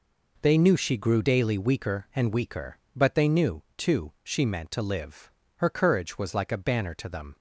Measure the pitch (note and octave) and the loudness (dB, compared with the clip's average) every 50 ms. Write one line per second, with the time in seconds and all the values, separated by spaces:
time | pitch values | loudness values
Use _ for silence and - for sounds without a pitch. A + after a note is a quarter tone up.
0 | _ _ _ _ _ _ _ _ - D3 D#3 D#3+ E3+ F#3+ F#3 - - - C3+ G#2 | _ _ _ _ _ _ _ _ 2 4 4 6 6 6 4 4 2 -2 -4 0
1 | - A2+ A#2 A2+ G2+ C#3 B2+ B2+ A#2+ A2 G#2+ G2 F#2+ B2 C3+ B2+ - G#2 G2 G2+ | 2 2 2 2 4 2 2 2 2 0 0 0 2 0 0 0 0 -4 -4 -4
2 | - _ _ C3+ A#2+ A2+ G2 A#2+ A#2 - - F2 C#2 C2 - _ _ _ _ B2+ | -6 _ _ -2 -2 0 0 -2 -4 -4 -8 -10 -10 -10 -14 _ _ _ _ 0
3 | C3+ C3+ _ D#3+ D3+ D3+ D#3 E3+ E3 A#2 D#2+ D2+ _ _ _ - - - D#3+ G#2 | 0 2 _ 2 2 2 2 2 2 0 -2 -6 _ _ _ -6 -2 0 0 0
4 | D#2 D2 _ _ _ - - - C#3+ A2+ G2 E2+ D#2+ - - A#2+ A2 G2 G2 F2 | -2 -8 _ _ _ -8 -2 -2 -2 -2 -2 -4 -8 -8 -6 -6 -4 -4 -4 -4
5 | D2 D#2+ - - - _ _ _ _ _ _ _ F3 E3+ _ - F#3 F3+ C3 F#2+ | -6 -10 -16 -20 -20 _ _ _ _ _ _ _ -2 -2 _ 2 2 2 2 2
6 | E2+ - - - G2+ F#2 - G#2 F#2+ - A#2 G2+ F#2 - B2 A#2 G2+ F2 E2 - | -2 -6 -6 -6 -6 -4 -4 -4 -4 -4 -6 -4 -2 -2 -2 -2 -2 -4 -8 -10
7 | - F2 F2 D#2+ D2 D2 C#2 _ | -12 -10 -10 -10 -12 -14 -16 _